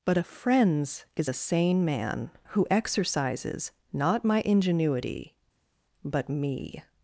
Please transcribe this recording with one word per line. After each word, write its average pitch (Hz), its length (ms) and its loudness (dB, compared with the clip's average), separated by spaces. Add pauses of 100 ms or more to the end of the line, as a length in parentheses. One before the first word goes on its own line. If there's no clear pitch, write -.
But 180 120 2
a 175 60 0
friends 185 800 2 (100)
is 156 140 0
a 131 60 -2
sane 175 520 2
man 117 460 -2 (180)
who - 220 0
exercises - 1000 -2 (220)
not 165 320 0
my 214 200 2
ingenuity, 170 920 0 (720)
but 143 240 -4
me. 143 560 -6 (180)